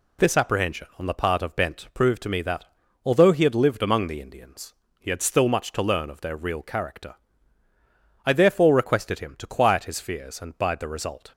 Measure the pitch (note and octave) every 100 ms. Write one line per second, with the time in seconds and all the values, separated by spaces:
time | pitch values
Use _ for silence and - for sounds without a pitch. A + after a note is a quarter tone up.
0 | _ _ F3 D3+ B2 G2 F2+ - - -
1 | F#2 - G2 F2+ F2 - F2 D#2 - -
2 | B2+ A2+ G#2+ F#2 F2 F2 - _ _ _
3 | C3+ B2 F3+ D3+ D3+ A#2 C#3+ - G2+ A2+
4 | F2+ D2+ C2+ C2+ C#2 - - _ _ _
5 | - F2+ - D3+ B2 A#2 - - G2+ F#2
6 | D2 D2+ E2 D#2 F2 D#2+ - A2+ D#2+ -
7 | - - _ _ _ _ _ _ _ _
8 | _ _ - C#3 G3 - E3 C3+ - A2
9 | - F#2+ D2+ D2+ - - A#2+ F#2 - E2
10 | - E2 C2+ - E2+ - F#2 D#2+ D#2 D#2
11 | F2 C#2 -